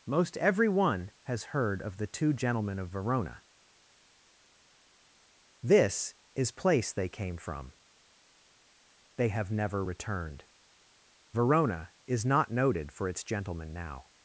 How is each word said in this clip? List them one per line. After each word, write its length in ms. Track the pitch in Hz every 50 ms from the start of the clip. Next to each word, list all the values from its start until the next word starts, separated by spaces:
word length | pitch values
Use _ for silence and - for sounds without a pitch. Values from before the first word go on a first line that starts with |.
| _
Most 300 | - 131 165 180 - -
every 320 | - 156 196 196 196 226 220
one 420 | 185 190 196 160 107 90 90 104 - _ _
has 220 | - 123 110 -
heard 360 | - - 147 123 104 98 90
of 180 | 90 104 92 98
the 80 | 107
Two 260 | - - - 156 151
Gentlemen 480 | 151 123 131 123 120 113 104 101 98 98
of 100 | 92 87
Verona. 520 | 92 98 95 113 131 127 95 65 57 - - _ _ _ _ _ _ _ _ _ _ _ _ _ _ _ _ _ _ _ _ _ _ _ _ _ _ _ _ _ _ _ _ _ _ _ _ _ _ _ _ _ _ _
This 520 | - 120 190 208 127 98 - - - - - _ _ _ _
is 180 | - 131 -
place 400 | - - - 190 170 123 104 -
they 180 | - - 95 90
came 260 | - - 101 90 87
from. 380 | 85 - - 76 71 67 64 - _ _ _ _ _ _ _ _ _ _ _ _ _ _ _ _ _ _ _ _ _ _ _ _ _ _ _ _ -
They 100 | 123 113
have 240 | 92 110 101 92
never 320 | 107 107 107 101 98 98
returned. 640 | 95 92 87 - - 117 104 90 85 78 69 65 - _ _ _ _ _ _ _ _ _ _ _ _ _ _ _ _ _
Verona 600 | - 117 120 123 147 165 160 120 90 80 78 - _ _ _
is 200 | - 123 113 101
not 260 | 131 139 151 - -
noted 400 | 117 123 131 139 104 82 76 71
for 160 | - - 98
its 160 | 92 87 - -
gentlemen 480 | - 110 104 98 98 87 82 80 78
now. 360 | 80 87 85 78 69 65 - _ _ _